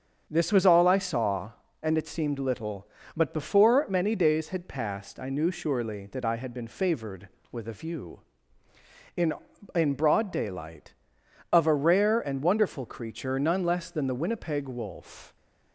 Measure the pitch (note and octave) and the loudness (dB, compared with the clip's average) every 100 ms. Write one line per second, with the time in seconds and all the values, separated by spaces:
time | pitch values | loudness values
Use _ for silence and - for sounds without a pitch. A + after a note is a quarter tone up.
0 | _ _ _ D#3 E3 G3+ F3+ E3+ F3+ G3 | _ _ _ -2 2 4 6 6 6 2
1 | - C3 G#2+ G2 G#2 - _ _ D#3+ D#3+ | 0 0 0 0 -4 -14 _ _ 0 0
2 | D3+ - D3+ C#3 C3 A#2+ G#2+ G2+ - _ | -2 -4 -2 -2 -2 -2 -4 -6 -12 _
3 | - - D#3 D#3+ - G3+ A3 B3 C4+ F#3 | -14 -4 -2 -2 0 4 6 4 2 0
4 | G3 G#3 D#3+ D#3 D#3 F#3 F3+ C#3+ A2 G2+ | 0 2 2 2 -2 -8 -6 -4 -4 -4
5 | - - C3 C#3 E3 F3+ D#3 B2+ A2+ G#2 | -8 -10 -4 0 0 0 -2 0 -2 -6
6 | G2 C3 A#2 A2+ B2+ A#2+ A2+ - F#3 C#3+ | -6 -4 -2 -2 -4 -8 -10 -2 0 0
7 | A2 F#2+ F2+ _ _ A#2+ G#2+ G#2+ D#3+ E3 | -4 -10 -14 _ _ -8 -8 -8 -8 -6
8 | F2 C#2+ _ _ _ _ _ _ - - | -8 -14 _ _ _ _ _ _ -20 -20
9 | - - E3+ - - _ - E3+ D3+ C3+ | -12 -2 0 -2 -10 _ -4 0 0 2
10 | D3+ F3 G#3 E3 G#2+ F2+ D#2+ E2 - _ | 4 2 0 -2 -2 -4 -8 -12 -20 _
11 | _ _ _ _ - E3+ D#3 D3 D3+ F#3+ | _ _ _ _ 2 2 4 2 4 4
12 | G#3 A3+ C#3+ C3+ D3+ G#3+ G3+ - A#2+ - | 4 2 0 0 0 2 0 -2 -10 -8
13 | A2+ - C3 C3 D3 F#3+ F3 F3 - D#3 | -8 -6 -4 0 0 0 0 -2 -2 -4
14 | C3+ B2+ E3+ A3+ - D3 C#3 B2 G#2 E2+ | -2 -2 -2 -4 -4 -4 -4 -6 -6 -8
15 | - - - _ _ _ _ | -14 -20 -20 _ _ _ _